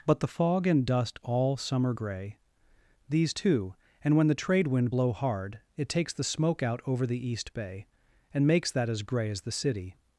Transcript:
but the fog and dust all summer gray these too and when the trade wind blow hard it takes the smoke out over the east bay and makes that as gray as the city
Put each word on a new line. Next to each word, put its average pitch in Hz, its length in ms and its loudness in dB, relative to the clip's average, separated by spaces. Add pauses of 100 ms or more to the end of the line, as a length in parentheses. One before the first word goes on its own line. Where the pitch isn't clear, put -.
but 151 140 4
the 151 80 -2
fog 175 400 0
and 147 180 4
dust 123 380 -2
all 127 340 0
summer 127 360 0
gray 104 460 -8 (720)
these 156 240 2
too 107 420 0 (300)
and 151 140 6
when 156 100 6
the 151 80 4
trade 185 320 0
wind 123 240 2
blow 123 240 2
hard 107 460 -4 (180)
it 143 120 -4
takes 165 240 -2
the 139 100 -6
smoke 160 400 0
out 120 240 -2
over 131 180 0
the 123 220 -4
east 117 260 -6
bay 98 340 -8 (460)
and 143 140 4
makes 170 240 2
that 120 180 0
as 107 140 -2
gray 110 260 -2
as 101 140 -6
the - 80 -8
city 98 460 -4 (220)